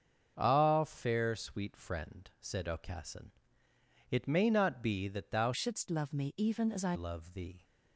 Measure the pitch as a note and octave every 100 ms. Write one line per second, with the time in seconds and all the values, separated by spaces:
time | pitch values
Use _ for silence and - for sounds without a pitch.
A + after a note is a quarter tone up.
0 | _ _ _ - A#2 C#3 D#3 D#3 D#3 -
1 | B2 A#2 A2+ A2+ - - G2+ - - E2+
2 | - F2+ - _ - G2 E2+ E2+ - E2+
3 | - F2 G2+ _ _ _ _ _ _ _
4 | _ B2+ C3+ D#3+ A3+ G#3+ F#3+ B2+ A2+ G2
5 | G2 G2+ - A2 A#2 B2+ A#3+ A3 - D#3
6 | D3 C#3+ C#3 - G#3+ A3 A3+ G3 F#3 F3
7 | E2+ E2+ E2 F#2 F2 F2+ _ _ _